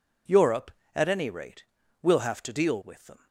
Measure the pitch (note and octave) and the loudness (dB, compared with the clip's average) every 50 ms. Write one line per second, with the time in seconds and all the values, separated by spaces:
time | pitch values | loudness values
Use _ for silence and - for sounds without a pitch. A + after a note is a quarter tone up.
0 | _ _ _ _ _ - F3+ G3 F3 B2 A2+ B2+ - - - _ _ _ _ D3 | _ _ _ _ _ 4 4 6 6 6 2 -2 -6 -10 -20 _ _ _ _ -2
1 | D#3 E3+ G3 G3 D#3 A#2 F2 E2+ C#2 B1 _ - _ _ _ _ _ _ _ _ | -2 -2 -2 -4 -6 -8 -8 -10 -14 -16 _ -20 _ _ _ _ _ _ _ _
2 | - E3+ F3 C3 A2+ A#2+ G#2+ - - - A2+ D3 E3 E3 B2 G2+ - F#2 E2 - | 2 2 2 2 0 -4 -8 -8 -10 -10 -4 -4 -2 -2 -4 -6 -8 -16 -20 -20
3 | - - - _ _ _ | -20 -20 -20 _ _ _